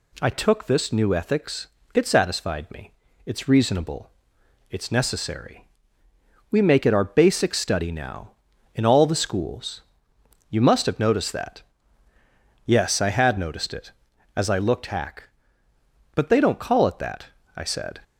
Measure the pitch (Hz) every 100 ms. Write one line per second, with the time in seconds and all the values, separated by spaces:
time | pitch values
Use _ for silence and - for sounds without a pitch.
0 | _ - 135 - - 214 - 131 - 110
1 | 107 87 - 151 - - - _ _ 247
2 | 247 127 87 - - 78 78 - - _
3 | _ _ - 107 - 135 123 95 80 69
4 | - _ _ _ _ _ _ - - 117
5 | - 104 - 76 - - _ _ _ _
6 | _ _ _ _ _ 208 196 139 127 104
7 | 98 - 175 - 190 - - 92 85 80
8 | 65 50 - _ _ _ _ - 113 135
9 | 156 160 - 107 78 67 - - _ _
10 | _ _ _ _ _ 110 135 247 - -
11 | 110 107 - - - - _ _ _ _
12 | _ _ _ _ _ _ - 117 90 -
13 | 101 98 127 104 82 78 - - - _
14 | _ _ _ - 101 95 104 123 - 95
15 | 71 - - _ _ _ _ _ _ _
16 | _ - 147 247 277 117 - 240 113 -
17 | 58 - - _ _ - - - 50 50
18 | _